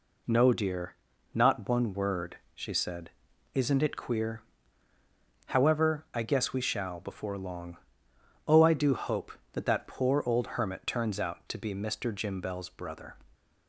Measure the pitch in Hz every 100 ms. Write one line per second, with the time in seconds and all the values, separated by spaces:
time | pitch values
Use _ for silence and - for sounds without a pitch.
0 | _ _ - 113 127 107 101 90 87 -
1 | _ _ _ 113 123 - 101 123 117 95
2 | 98 92 85 - _ - - 95 - 87
3 | 85 _ _ _ _ 135 123 139 147 -
4 | - 113 110 113 _ _ _ _ _ _
5 | _ _ _ _ - 131 143 151 160 151
6 | - 120 113 139 - 131 - 110 95 87
7 | - - 104 101 95 87 87 85 _ _
8 | _ _ _ _ - 156 160 160 147 131
9 | - 107 - - _ - 120 110 - -
10 | 127 143 127 120 117 - 104 92 - 120
11 | 113 98 90 87 _ 104 107 98 107 -
12 | 120 104 104 95 92 90 92 - 87 76
13 | - - - _ _ _